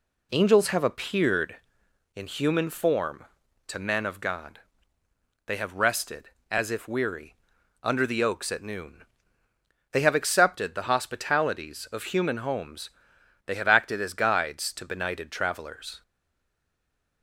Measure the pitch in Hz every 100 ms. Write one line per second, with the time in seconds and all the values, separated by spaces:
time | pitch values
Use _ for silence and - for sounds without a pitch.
0 | _ _ _ 143 196 208 202 185 135 -
1 | - 196 147 90 80 - _ _ _ _
2 | _ - 98 - 143 165 160 - 170 127
3 | 80 71 - _ _ _ - - 101 107
4 | 107 98 98 87 76 76 _ _ _ _
5 | _ _ _ _ - 104 101 92 113 120
6 | - 73 - _ _ 110 110 113 - 123
7 | 120 82 78 _ _ _ _ _ - 127
8 | 127 113 117 92 - 85 104 101 76 -
9 | - _ _ _ _ _ _ _ _ 135
10 | 151 147 - - 180 - 92 - 98 127
11 | - 120 - 147 156 95 78 71 - 110
12 | - 185 175 117 127 127 76 78 - _
13 | _ _ _ _ - 98 104 110 - 104
14 | 95 87 110 98 80 73 - - 92 92
15 | 90 90 78 - 92 87 78 78 - -
16 | _ _ _ _ _ _ _ _ _ _
17 | _ _